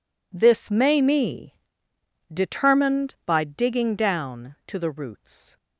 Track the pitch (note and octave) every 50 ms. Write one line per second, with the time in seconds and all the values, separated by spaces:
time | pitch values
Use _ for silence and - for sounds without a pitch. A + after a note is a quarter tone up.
0 | _ _ _ _ _ _ - F3 G#3+ A#3+ A3+ - - - G3+ G#3+ B3+ C#4+ D4+ D4
1 | C4+ C4+ D4 D4 B3+ F3 B2 - - C#3 _ _ _ _ _ _ _ _ _ _
2 | _ _ _ _ _ _ D#3+ E3+ F#3+ - - - - C#4 C#4 C#4 C#4+ C4+ C4+ C#4
3 | C#4 C4+ - _ _ - E3 D#3 D#3 D3 D3 - A#3+ B3 A#3 B3 A#3 A#3 G#3+ F#3
4 | A3 G3+ F3+ E3 C#3+ C3 B2 A#2+ A#2+ C3 C#3+ _ _ - - F#3 E3 D#3+ C#3 D3+
5 | C#3+ A#2+ G#2 _ _ - - - - - - _ _ _ _